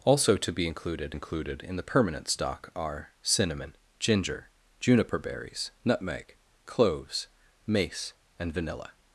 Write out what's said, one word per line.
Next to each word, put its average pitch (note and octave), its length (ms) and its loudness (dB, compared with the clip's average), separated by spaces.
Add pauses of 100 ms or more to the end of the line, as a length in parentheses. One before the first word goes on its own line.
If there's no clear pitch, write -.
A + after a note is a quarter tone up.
Also B2+ 340 6
to - 140 -4
be E2+ 160 0
included D2+ 500 -4
included D2 540 -6
in F2+ 120 -8
the F2+ 60 -4
permanent F#2+ 460 2
stock - 480 -4
are: D2+ 340 -6 (120)
cinnamon, E2 540 -2 (220)
ginger, G2 520 0 (300)
juniper A#2 380 4
berries, - 540 -8 (120)
nutmeg, F2+ 520 -2 (300)
cloves, - 640 0 (380)
mace, - 480 -2 (240)
and E2+ 160 -6
vanilla. D2+ 380 -6 (240)